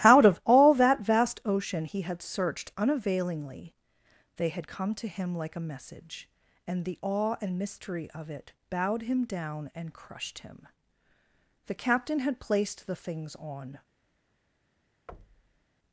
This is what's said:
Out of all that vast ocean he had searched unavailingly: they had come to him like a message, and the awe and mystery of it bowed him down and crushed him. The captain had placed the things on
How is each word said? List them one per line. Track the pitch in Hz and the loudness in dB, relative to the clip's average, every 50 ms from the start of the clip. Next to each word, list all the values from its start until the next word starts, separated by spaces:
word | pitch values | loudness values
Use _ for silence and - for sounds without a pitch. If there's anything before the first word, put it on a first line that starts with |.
| - | 10
Out | 220 247 294 247 | 10 10 12 10
of | 202 170 - _ | 8 6 4 _
all | - 240 262 285 302 294 | 6 8 10 10 8 8
that | 247 254 254 269 - | 8 6 4 4 2
vast | 196 220 220 220 240 233 - - _ | 2 2 2 2 2 0 -2 -6 _
ocean | 220 196 196 196 - - 165 160 | -2 -2 -2 -2 -4 -4 -4 -4
he | 147 - 196 | -4 -4 -4
had | 170 165 175 175 | -4 -4 -6 -8
searched | - - - - 185 165 139 - - - _ | -8 -10 -4 -2 -2 -2 -2 -6 -12 -12 _
unavailingly: | - 208 254 302 269 196 202 185 185 180 180 170 156 147 139 - - 175 165 _ _ _ _ _ _ _ _ _ _ _ _ _ | -2 0 0 0 0 -2 -2 -2 0 -2 -4 -4 -6 -8 -10 -12 -14 -16 -18 _ _ _ _ _ _ _ _ _ _ _ _ _
they | - 175 | -4 -4
had | 165 165 180 151 | -2 -2 -6 -10
come | - - - 190 208 | -10 -8 -6 -6 -6
to | 214 - - 202 | -4 -6 -8 -10
him | - - 185 180 175 | -6 -6 -6 -4 -4
like | 170 156 160 - | -4 -6 -6 -6
a | 170 165 | -8 -8
message, | 160 143 127 - - - 113 - 165 - - - _ _ _ _ _ _ _ _ | -8 -8 -10 -14 -16 -18 -18 -16 -16 -16 -16 -18 _ _ _ _ _ _ _ _
and | - 185 180 170 | -6 -6 -4 -4
the | 180 175 - | -6 -8 -6
awe | - 196 196 202 214 220 226 - | -6 -4 -2 -2 -2 -2 -2 -4
and | 214 185 180 180 | -4 -4 -4 -4
mystery | 202 202 - - - - 180 170 156 - | -6 -6 -8 -14 -10 -8 -8 -8 -8 -8
of | - 160 156 | -12 -12 -10
it | 156 151 - - - _ _ _ _ | -10 -10 -12 -12 -18 _ _ _ _
bowed | 196 180 185 196 214 233 226 | -4 -2 -2 -2 -2 -4 -2
him | 226 262 254 247 | -2 0 -2 0
down | 226 196 175 160 151 151 151 151 139 _ | -2 -4 -6 -6 -6 -6 -8 -10 -10 _
and | 165 170 160 - | -10 -12 -12 -12
crushed | - - - - - - - - - | -16 -18 -18 -12 -12 -12 -12 -12 -14
him. | - 95 - - - - _ _ _ _ _ _ _ _ _ _ _ _ _ _ _ _ _ _ _ | -18 -16 -18 -20 -20 -20 _ _ _ _ _ _ _ _ _ _ _ _ _ _ _ _ _ _ _
The | - 196 | -8 -8
captain | - - 247 247 254 - - 302 302 | -4 2 2 2 2 2 -2 -2 0
had | 254 285 254 _ | 0 -2 -4 _
placed | - - 214 202 208 - - - - | -2 0 0 0 0 -2 -6 -12 -8
the | - 180 | -8 -8
things | - - - 165 160 156 151 - | -8 -8 -10 -8 -8 -10 -12 -14
on | - 156 151 143 139 131 127 139 - _ _ _ _ _ _ _ _ _ _ _ _ _ _ _ _ _ _ _ _ _ _ _ _ _ - - - - _ _ _ _ _ _ _ _ _ _ _ _ _ | -14 -12 -12 -10 -10 -12 -14 -16 -18 _ _ _ _ _ _ _ _ _ _ _ _ _ _ _ _ _ _ _ _ _ _ _ _ _ -20 -20 -20 -20 _ _ _ _ _ _ _ _ _ _ _ _ _